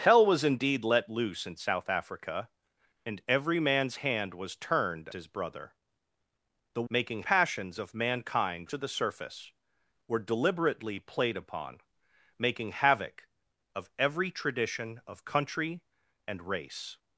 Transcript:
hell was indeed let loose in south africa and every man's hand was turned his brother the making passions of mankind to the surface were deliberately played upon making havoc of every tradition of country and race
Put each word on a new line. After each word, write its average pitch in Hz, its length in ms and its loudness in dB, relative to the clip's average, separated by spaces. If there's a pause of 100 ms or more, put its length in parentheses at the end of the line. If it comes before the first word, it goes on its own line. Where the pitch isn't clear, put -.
hell 226 240 10
was 175 180 4
indeed 135 400 2
let 117 240 4
loose 110 380 -4
in 90 100 -10
south 92 320 -2
africa 90 640 -4 (560)
and 107 220 -8
every 147 320 2
man's 135 380 2
hand 107 360 -2
was 90 220 -8
turned 87 560 -2
his 87 140 -10
brother 80 480 -8 (1000)
the 120 160 -2
making 120 320 -2
passions 107 560 0
of 104 160 -8
mankind 110 760 -2
to 147 100 -6
the 135 100 -6
surface - 640 -6 (560)
were 113 140 0
deliberately 117 800 0
played 120 340 -2
upon 73 440 -8 (600)
making 120 320 -2
havoc 117 560 2 (480)
of 95 240 -8
every 156 320 0
tradition 117 760 -4
of - 200 -16
country 160 580 -2 (420)
and 90 220 -8
race 87 520 -8 (180)